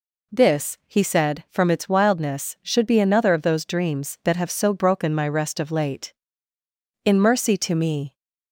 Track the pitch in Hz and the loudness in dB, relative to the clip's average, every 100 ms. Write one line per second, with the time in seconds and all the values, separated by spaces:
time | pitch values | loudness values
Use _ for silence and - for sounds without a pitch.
0 | _ _ _ 214 233 147 - - _ 202 | _ _ _ 2 4 4 -4 -12 _ -2
1 | 190 175 151 147 _ - 180 165 - 190 | 2 0 0 -4 _ 0 0 0 0 2
2 | 208 175 147 139 - - - - 220 226 | 2 0 -4 -6 -10 -12 -2 -2 2 2
3 | 190 208 226 170 170 160 - 175 180 139 | 4 2 2 2 0 -2 -2 -4 -2 -4
4 | 143 - - 175 175 - 208 196 185 190 | -8 -4 -2 -2 -4 -2 -2 0 0 0
5 | 160 156 147 151 151 - 151 160 147 135 | -2 -2 -2 -2 -4 -6 -4 -4 -4 -6
6 | - _ _ _ _ _ _ _ _ _ | -14 _ _ _ _ _ _ _ _ _
7 | - 196 208 247 - 196 - 165 160 151 | 2 4 4 2 0 -2 0 -2 0 -2
8 | 139 _ _ _ _ | -6 _ _ _ _